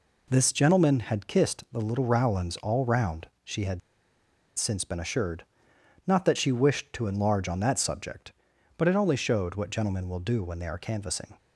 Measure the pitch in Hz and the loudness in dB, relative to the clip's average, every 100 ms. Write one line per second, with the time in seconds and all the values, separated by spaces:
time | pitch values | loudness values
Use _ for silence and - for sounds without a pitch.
0 | _ _ _ 131 - - 143 190 156 135 | _ _ _ 2 2 4 6 6 6 4
1 | - 107 - 190 151 - - 117 110 127 | 0 -4 0 2 2 -2 -10 -6 -2 -2
2 | 120 120 127 95 87 - 104 123 123 120 | 2 4 4 0 -2 -6 -2 0 2 2
3 | 101 80 - _ - - 95 92 _ _ | 0 -4 -12 _ -10 -6 -4 -6 _ _
4 | _ _ _ _ _ - - 101 - 87 | _ _ _ _ _ -6 -4 -4 -4 -6
5 | 82 135 92 82 - _ _ _ _ _ | -4 -2 -2 -6 -14 _ _ _ _ _
6 | - 190 180 147 139 120 143 - - - | 0 2 4 2 0 4 2 2 -8 -6
7 | 110 98 104 101 92 87 117 - - 71 | -2 2 2 2 0 0 0 0 -2 -4
8 | - - - _ _ _ _ - 170 190 | -8 -14 -18 _ _ _ _ -2 0 2
9 | 196 135 - 110 90 95 98 - 104 92 | 0 0 0 0 0 -4 -4 -2 -2 -2
10 | 92 90 92 120 87 87 85 87 - 110 | -4 -6 -2 -4 -4 -6 -6 -8 -6 -6
11 | 92 - - - _ | -6 -8 -10 -18 _